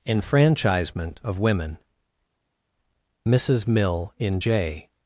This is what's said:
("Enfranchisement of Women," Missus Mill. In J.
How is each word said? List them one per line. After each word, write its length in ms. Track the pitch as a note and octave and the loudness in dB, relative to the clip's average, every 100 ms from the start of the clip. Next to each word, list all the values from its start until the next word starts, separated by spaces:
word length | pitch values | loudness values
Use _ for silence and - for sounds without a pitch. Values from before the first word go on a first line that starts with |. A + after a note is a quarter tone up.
("Enfranchisement 1160 | - A2 - C#3+ D3+ D3+ G#2+ F2+ E2+ - E2+ - | -2 -4 0 4 4 4 0 0 -4 -6 -10 -10
of 140 | A2+ F#2 | -8 -2
Women," 400 | A2 G2 D#2 D#2 _ _ _ _ _ _ _ _ _ _ _ _ _ _ | -2 -2 -4 -12 _ _ _ _ _ _ _ _ _ _ _ _ _ _
Missus 440 | A2+ B2+ - B2 A2 | 0 2 4 0 2
Mill. 460 | A2+ G2 E2+ F#2+ _ | 2 2 -2 -6 _
In 220 | G#2 F#2+ | -4 -2
J. 520 | A2+ A2+ E2 D#2 - _ | 0 0 -2 -8 -16 _